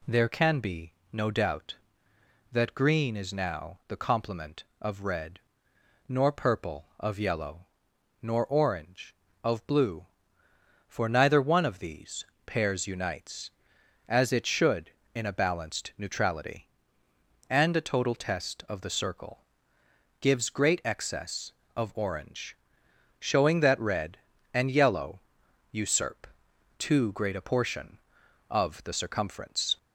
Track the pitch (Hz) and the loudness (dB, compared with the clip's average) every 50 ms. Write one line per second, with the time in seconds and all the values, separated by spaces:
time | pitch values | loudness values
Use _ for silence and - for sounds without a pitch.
0 | - - 113 120 117 117 - - 160 160 160 139 110 98 87 82 82 85 _ _ | -4 0 2 2 2 2 2 2 2 2 2 0 -2 -4 -6 -6 -10 -12 _ _
1 | _ _ - 110 107 107 104 110 107 90 78 73 _ - - _ _ _ _ _ | _ _ -4 -2 -2 0 2 2 0 0 0 -4 _ -16 -20 _ _ _ _ _
2 | _ _ _ _ _ _ _ _ _ _ - 120 117 117 _ - 135 147 156 160 | _ _ _ _ _ _ _ _ _ _ 0 0 0 0 _ 2 2 4 4 4
3 | 147 127 110 104 98 92 101 98 92 90 80 78 78 82 92 - _ - 104 - | 2 0 -2 -4 -6 -6 -4 -4 -2 -2 -4 -6 -8 -10 -14 -16 _ -10 -8 -6
4 | - - 123 113 - - 95 85 78 76 78 - - _ _ _ - 107 101 98 | 0 0 0 0 0 -6 -8 -8 -8 -12 -14 -18 -20 _ _ _ -6 -6 -6 -4
5 | 98 98 90 82 78 80 90 - _ _ _ _ _ _ _ _ _ _ _ _ | -4 -4 -2 -2 -4 -8 -14 -20 _ _ _ _ _ _ _ _ _ _ _ _
6 | _ - 127 127 135 143 143 - - 131 113 - - 90 76 73 - _ _ - | _ -6 0 2 2 2 0 2 2 2 2 2 -2 -8 -8 -8 -12 _ _ -6
7 | - 107 101 98 104 95 85 80 76 71 78 87 90 _ _ _ _ _ _ _ | -4 -4 -2 -2 -2 -2 -2 -2 -4 -10 -10 -14 -20 _ _ _ _ _ _ _
8 | _ _ _ _ - 110 117 117 113 - 139 151 151 131 98 82 78 87 92 - | _ _ _ _ -6 -2 0 0 0 2 2 2 2 2 0 -2 -8 -14 -20 -20
9 | - - _ _ _ _ _ _ - 117 117 110 _ - 143 147 135 104 85 78 | -20 -20 _ _ _ _ _ _ -2 -2 -2 -2 _ 0 2 4 4 2 0 -8
10 | 90 _ _ _ _ _ _ _ _ _ _ _ _ _ _ _ _ _ - - | -14 _ _ _ _ _ _ _ _ _ _ _ _ _ _ _ _ _ -4 -2
11 | 117 113 117 123 135 139 151 147 131 143 165 180 175 131 98 - 98 82 76 - | -2 2 4 6 6 6 6 4 4 4 2 2 2 0 -4 -6 -10 -10 -10 -12
12 | - - - - - _ _ _ _ - - 120 110 101 98 92 - 101 95 92 | -16 -14 -12 -12 -14 _ _ _ _ -4 0 0 2 2 0 -2 -4 -6 -4 -4
13 | 92 87 78 - _ - - - - - _ _ _ _ _ _ _ _ _ _ | -4 -4 -4 -8 _ -16 -14 -14 -14 -14 _ _ _ _ _ _ _ _ _ _
14 | _ - - 123 131 117 127 120 - - - - 170 151 110 87 80 - _ _ | _ 0 2 2 4 4 2 0 0 0 2 4 4 4 4 0 -6 -12 _ _
15 | _ _ _ 117 110 104 95 - 98 90 87 85 80 78 - - - - _ - | _ _ _ -6 -6 -4 0 2 2 2 2 -2 -6 -8 -8 -10 -10 -10 _ -8
16 | 104 98 - - 107 92 82 76 73 76 - - - _ _ _ _ _ _ _ | -8 -6 0 0 0 2 0 -2 -8 -10 -12 -12 -18 _ _ _ _ _ _ _
17 | _ _ _ _ _ _ _ _ _ _ 131 139 156 170 170 165 156 - - 127 | _ _ _ _ _ _ _ _ _ _ 2 2 2 4 2 -2 -2 0 0 0
18 | 123 123 120 - - - 98 90 - - - - - - 107 98 101 95 - - | 2 0 -2 -2 -2 -4 -4 -4 -4 -10 -12 -12 -10 -10 -10 -8 -6 -6 -4 -4
19 | - 98 87 - - - - _ _ _ _ _ _ _ _ _ _ _ _ _ | -4 -4 -6 -8 -12 -16 -16 _ _ _ _ _ _ _ _ _ _ _ _ _
20 | _ _ _ _ - 135 139 123 117 - _ - 139 151 180 170 - 120 104 - | _ _ _ _ 4 4 4 4 0 -4 _ 2 2 2 2 2 0 -4 -2 -2
21 | - - - - 90 - - - - - _ _ _ _ _ - 117 104 - 110 | -4 -6 -6 -6 -8 -8 -10 -10 -12 -14 _ _ _ _ _ -4 -4 -4 -2 -4
22 | 107 95 85 76 69 - - - - - - _ _ _ _ _ _ _ _ _ | -4 -2 -4 -6 -8 -12 -12 -12 -12 -12 -14 _ _ _ _ _ _ _ _ _
23 | _ _ _ _ - - - 139 139 151 170 170 151 135 135 - 113 107 95 85 | _ _ _ _ -4 2 4 6 6 6 4 6 6 4 4 4 2 0 0 0
24 | 78 82 - - _ _ _ _ _ _ - 123 127 135 127 147 143 127 98 80 | -2 -6 -10 -18 _ _ _ _ _ _ -2 -2 0 2 4 6 6 6 4 2
25 | 69 73 - - _ _ _ _ _ _ _ _ _ _ - 107 104 - - - | -4 -6 -8 -14 _ _ _ _ _ _ _ _ _ _ -4 -4 -2 0 0 0
26 | 85 - - _ - - - _ _ _ _ _ _ _ _ _ - - 156 143 | 0 -2 -6 _ -20 -20 -20 _ _ _ _ _ _ _ _ _ 0 2 4 4
27 | 120 104 101 - 107 98 95 95 - - 127 123 117 - - 82 - - 95 - | 4 2 0 -2 -4 -2 -2 -6 -4 0 0 0 0 0 -4 -8 -10 -12 -18 -20
28 | _ _ _ _ _ _ _ _ _ _ - 107 95 80 78 - - 87 85 - | _ _ _ _ _ _ _ _ _ _ 2 2 2 2 -2 -8 -10 -6 -6 -4
29 | 92 - - - 104 95 - - - - _ - - - - _ _ _ | -6 -2 -2 -2 -2 -2 -6 -12 -14 -6 _ -4 -2 -2 -4 _ _ _